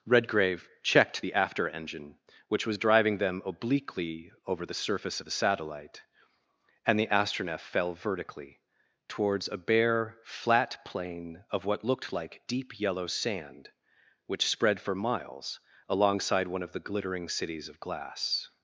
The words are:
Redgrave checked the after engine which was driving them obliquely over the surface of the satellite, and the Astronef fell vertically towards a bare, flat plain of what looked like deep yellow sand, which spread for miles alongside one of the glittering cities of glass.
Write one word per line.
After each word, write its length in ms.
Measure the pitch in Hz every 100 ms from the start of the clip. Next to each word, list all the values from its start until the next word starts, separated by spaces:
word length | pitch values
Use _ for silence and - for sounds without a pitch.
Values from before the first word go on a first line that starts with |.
Redgrave 640 | - 120 113 107 95 87 - _
checked 420 | - 147 110 -
the 120 | 95
after 360 | 101 95 - 85
engine 500 | 78 80 78 73 - _ - _
which 180 | 107
was 140 | 113 101
driving 380 | 110 110 107 101
them 260 | 98 92
obliquely 880 | 95 82 117 139 - - 85 82 82 _ -
over 180 | 87
the 80 | 87
surface 480 | - - 98 92 -
of 60 |
the 60 | 78
satellite, 680 | - 101 98 78 76 73 - - _ _ _ _ _ _ _
and 160 | - 107
the 80 | 110
Astronef 520 | 101 101 - 90 80
fell 340 | - 98 90
vertically 640 | 87 107 92 82 - 71 _ _ _ _ _ -
towards 400 | - 101 101 -
a 80 | 101
bare, 600 | 87 113 117 117 110 -
flat 540 | - - 117 117 123 -
plain 600 | - 92 90 85 85 82 -
of 140 | 101
what 220 | 95 104
looked 260 | 110 131 -
like 320 | 92 82 - -
deep 300 | 127 127 101
yellow 280 | 101 90 87
sand, 600 | - 120 98 73 67 67 _ _ _ _ _ -
which 220 | 95 -
spread 320 | - 110 101
for 160 | - 95
miles 640 | 113 110 69 67 - - _ _ -
alongside 600 | 98 101 98 - 98 90
one 140 | 92
of 100 | 87
the 80 | 92
glittering 480 | 85 101 95 92 85
cities 400 | - 87 80 76
of 100 | 76
glass. 680 | 92 80 69 - - - - _